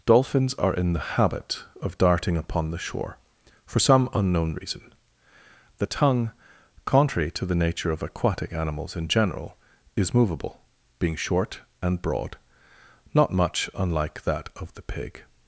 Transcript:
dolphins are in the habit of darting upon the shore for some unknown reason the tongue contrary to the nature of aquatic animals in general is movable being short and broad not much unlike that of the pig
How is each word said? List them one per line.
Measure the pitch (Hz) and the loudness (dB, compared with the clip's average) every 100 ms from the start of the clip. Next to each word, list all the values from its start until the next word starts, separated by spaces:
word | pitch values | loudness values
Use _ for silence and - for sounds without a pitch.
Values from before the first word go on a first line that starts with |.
dolphins | - 117 135 135 131 | 6 4 6 0 0
are | - 95 | 0 0
in | 90 90 | 2 0
the | 82 | 0
habit | - - 98 - - - - - | -2 0 2 0 -8 -12 -12 -8
of | 90 - | -8 2
darting | 90 87 - | 4 4 0
upon | 85 - 85 80 | -2 -2 -4 -2
the | 82 | -6
shore | - - - - _ _ _ _ | -6 -6 -8 -10 _ _ _ _
for | - 120 | -2 0
some | - 131 127 | 4 4 4
unknown | - 95 87 82 | 0 2 2 0
reason | 73 95 - - _ _ _ _ _ - - _ _ | -4 -10 -12 -14 _ _ _ _ _ -20 -20 _ _
the | |
tongue | 104 - 143 123 113 - - - _ _ | -6 2 2 2 -2 -8 -20 -20 _ _
contrary | - 135 143 - 78 | 2 4 4 0 -2
to | - | -2
the | 90 | 0
nature | 85 85 - 85 | 2 2 0 -2
of | 78 | -2
aquatic | 80 - 113 92 78 | -6 -2 -2 -2 -6
animals | 80 78 76 78 | -4 -4 -4 -6
in | 85 80 | -6 0
general | 113 104 - 78 - _ _ _ - | 2 2 -2 -12 -16 _ _ _ -2
is | 95 | 2
movable | 120 110 78 - - _ _ _ _ | 4 2 0 -8 -12 _ _ _ _
being | 85 78 | -2 -2
short | - 90 - - _ _ | 0 0 0 -8 _ _
and | 90 90 | -2 -2
broad | 87 62 - - _ _ _ - - _ - | -2 -4 -6 -12 _ _ _ -20 -20 _ -2
not | 151 151 | 2 2
much | 92 85 - - | 2 0 0 -8
unlike | - 92 78 78 - | -4 -2 0 -2 -4
that | - 78 - | -4 -4 -8
of | - 82 | -12 -14
the | - | -12
pig | - - 58 - - _ | -10 -8 -8 -12 -20 _